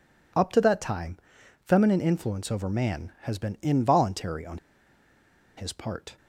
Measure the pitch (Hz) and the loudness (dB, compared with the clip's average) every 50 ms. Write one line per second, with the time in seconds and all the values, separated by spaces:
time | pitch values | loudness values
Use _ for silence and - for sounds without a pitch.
0 | _ _ _ _ _ _ _ 160 185 180 - 233 220 220 202 - - - 107 87 | _ _ _ _ _ _ _ 0 0 4 2 4 4 4 2 2 -2 -6 -6 -4
1 | 85 82 90 _ _ _ _ - - - _ _ _ - 180 190 214 214 196 175 | -6 -10 -12 _ _ _ _ -20 -20 -20 _ _ _ 2 4 6 6 4 4 4
2 | - 165 170 170 - 117 101 95 92 - 113 101 98 92 101 117 127 113 90 73 | 2 2 0 0 -2 -4 -4 -4 -4 -4 -4 -2 -2 -2 0 0 0 0 -2 -4
3 | 82 90 _ _ - - 110 101 - 107 95 _ - 151 147 135 117 123 143 175 | -8 -12 _ _ -8 -8 -6 -4 -6 -6 -8 _ -2 0 0 2 4 4 4 4
4 | 135 98 95 - - 92 80 78 80 85 82 80 _ _ _ _ _ _ _ _ | 4 2 -2 -6 -6 -6 -6 -6 -8 -10 -12 -14 _ _ _ _ _ _ _ _
5 | _ _ _ _ _ _ _ _ _ _ _ - 98 90 - - - - 95 - | _ _ _ _ _ _ _ _ _ _ _ -12 -12 -12 -10 -10 -8 -8 -8 -8
6 | _ - - _ _ | _ -16 -20 _ _